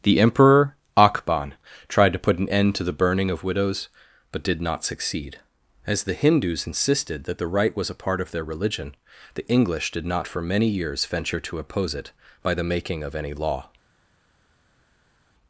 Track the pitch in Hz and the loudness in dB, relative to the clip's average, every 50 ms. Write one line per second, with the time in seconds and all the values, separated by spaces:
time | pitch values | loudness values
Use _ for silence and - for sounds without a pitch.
0 | - 101 95 82 104 117 - - 135 135 139 143 143 139 - _ _ _ _ 104 | 4 4 6 6 6 4 6 6 8 8 8 6 4 2 -4 _ _ _ _ 6
1 | 104 101 - - - - 82 76 71 73 - _ _ - - - - _ - 110 | 6 6 4 0 -2 -2 -2 -2 -2 -8 -12 _ _ -20 -20 -20 -16 _ 4 6
2 | 101 95 85 92 - 107 92 82 95 - 98 101 101 101 98 - 87 87 80 - | 6 6 4 2 0 0 2 2 0 0 2 2 2 2 2 0 -4 -4 0 0
3 | 92 90 92 95 98 95 90 87 - 95 90 98 101 98 98 - - - _ _ | 0 2 2 0 0 -2 -4 -4 -4 -4 -2 0 -2 -2 -4 -6 -10 -14 _ _
4 | - _ _ _ _ _ - 78 - 95 87 78 87 82 78 - - - - - | -20 _ _ _ _ _ -10 -6 -2 -2 -2 -2 -2 -4 -4 -4 -6 -8 -8 -6
5 | - - - 82 73 71 69 - _ _ _ _ _ _ _ _ _ - 104 - | -8 -6 -6 -6 -8 -8 -14 -18 _ _ _ _ _ _ _ _ _ -4 -4 -4
6 | - 95 87 - - 151 165 147 104 87 82 - - - 85 - - - 143 - | -2 -6 -4 2 2 4 4 4 2 0 -4 -4 -6 -8 -6 -2 0 0 0 0
7 | - - 82 73 69 - 90 - 90 82 90 101 104 107 - 101 90 - - - | -2 -6 -8 -8 -6 -8 -6 -4 -4 -2 0 0 0 0 -2 -4 -6 -6 -8 -6
8 | - 98 95 92 90 - - 85 80 78 80 82 98 107 - - 80 69 67 _ | -4 -2 -2 -2 -4 -4 -6 -6 -6 -6 -6 -4 -2 -4 -4 -4 -8 -12 -14 _
9 | _ _ - - - - _ - - - 120 127 120 90 82 76 - - - 85 | _ _ -20 -20 -20 -12 _ -10 -4 0 2 2 4 2 0 -4 -4 -6 -6 -6
10 | 78 87 90 87 76 - - 87 85 85 95 104 113 113 104 92 85 76 71 - | -4 -2 -4 -4 -4 -4 -6 -6 -4 -2 0 2 2 2 0 -2 -4 -4 -4 -6
11 | - - - 85 80 - - 82 - - - 80 76 _ - 104 95 80 73 71 | -4 -4 -4 -4 -4 -4 -6 -6 -6 -6 -8 -8 -10 _ -4 -4 -4 -2 -4 -8
12 | - - _ _ _ - _ _ _ 92 87 82 85 87 87 87 - - 92 80 | -10 -12 _ _ _ -20 _ _ _ -2 -2 0 0 0 -2 -2 -2 -4 -6 -6
13 | 73 71 73 76 76 71 73 73 78 76 71 65 - - _ _ _ _ _ _ | -6 -6 -6 -6 -6 -6 -6 -4 -2 -2 -4 -4 -8 -16 _ _ _ _ _ _
14 | _ _ _ _ _ _ _ _ _ _ _ _ _ _ _ _ _ _ _ _ | _ _ _ _ _ _ _ _ _ _ _ _ _ _ _ _ _ _ _ _
15 | _ _ _ _ _ _ _ _ _ | _ _ _ _ _ _ _ _ _